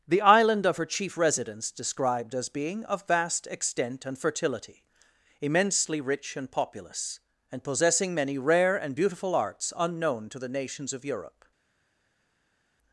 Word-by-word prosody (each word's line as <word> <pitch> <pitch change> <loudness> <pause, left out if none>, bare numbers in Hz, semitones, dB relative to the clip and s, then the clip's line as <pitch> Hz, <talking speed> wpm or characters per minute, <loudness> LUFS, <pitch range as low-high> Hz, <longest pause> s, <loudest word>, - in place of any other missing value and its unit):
The 175 +6 +3
island 215 0 +8
of 170 -2 +2
her 165 - -2
chief 185 -3 -4
residence 120 -9 0
described 125 -2 -2
as 125 -2 -3
being 165 +11 -6
of 200 0 -4
vast 170 -1 +1
extent 130 +2 -3
and 130 0 -7
fertility, - - -3 0.6
immensely 165 +1 +2
rich 140 +1 -4
and 135 -2 -8
populous, - - -5 0.3
and 130 -1 -10
possessing 170 +6 +3
many 140 -3 -1
rare 170 +7 +4
and 150 -9 -5
beautiful 180 +4 -1
arts - - -1
unknown 165 -10 -2
to 135 - -12
the 130 0 -8
nations 135 0 -5
of 135 - -11
Europe. - - -8
155 Hz, 145 wpm, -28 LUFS, 130-180 Hz, 0.6 s, island